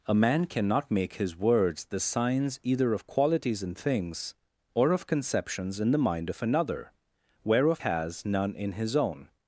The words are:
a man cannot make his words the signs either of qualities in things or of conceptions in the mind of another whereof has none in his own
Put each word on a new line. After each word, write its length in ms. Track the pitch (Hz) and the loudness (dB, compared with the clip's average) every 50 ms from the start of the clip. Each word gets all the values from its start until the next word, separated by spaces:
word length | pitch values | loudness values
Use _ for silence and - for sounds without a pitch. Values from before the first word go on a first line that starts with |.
| _ | _
a 80 | - 107 | 2 4
man 300 | 104 110 117 135 160 175 | 4 4 4 4 2 0
cannot 440 | 170 - 120 104 98 107 135 - _ | -2 -2 -2 0 2 2 0 0 _
make 240 | 110 98 92 - - | 0 0 0 -2 -2
his 220 | - 104 92 82 | -4 -4 -4 -4
words 500 | 82 98 113 120 113 95 87 80 - - | 0 2 2 4 4 4 2 0 -4 -10
the 140 | _ 101 95 | _ -6 -4
signs 600 | - - - 123 120 123 127 135 139 139 131 - _ | -4 -2 0 0 0 0 0 0 -2 -4 -6 -6 _
either 300 | 127 131 127 131 120 110 | -2 0 2 2 0 0
of 140 | 98 - | -2 -4
qualities 540 | - - 139 139 151 165 160 - 127 110 98 | -4 0 2 2 2 2 0 0 -2 -2 -2
in 140 | 98 90 90 | -4 -6 -8
things 580 | - - 143 135 107 90 85 85 - - - - _ _ _ _ _ _ _ _ | -4 -2 -2 0 0 -2 -4 -8 -10 -12 -14 -16 _ _ _ _ _ _ _ _
or 180 | 117 123 156 | 2 2 2
of 160 | 180 175 - | 2 0 -2
conceptions 720 | - 165 147 127 - - 98 87 - - - 92 95 98 104 | -2 -2 -2 -2 0 -2 -2 -2 -2 -6 -6 -4 -6 -4 0
in 120 | 107 113 | 2 2
the 60 | 139 | 2
mind 320 | 151 135 101 85 82 82 82 | 4 2 0 0 -2 -4 -6
of 120 | 85 - | -4 -4
another 500 | - 110 131 160 170 117 82 65 - - _ _ _ _ _ _ _ _ _ _ _ | -2 0 0 0 0 -2 -4 -8 -8 -14 _ _ _ _ _ _ _ _ _ _ _
whereof 400 | 107 110 120 143 156 165 | 2 4 4 4 2 2
has 480 | - - 113 85 80 80 82 87 - - | 0 -2 -2 0 0 -2 -4 -6 -6 -2
none 300 | 104 101 98 98 98 - | 0 2 2 2 0 -2
in 180 | - 104 101 | -2 -4 -4
his 240 | 87 98 113 110 120 | -2 -2 -4 0 0
own 320 | 151 135 98 71 69 69 - _ _ _ | 0 0 0 -4 -8 -16 -20 _ _ _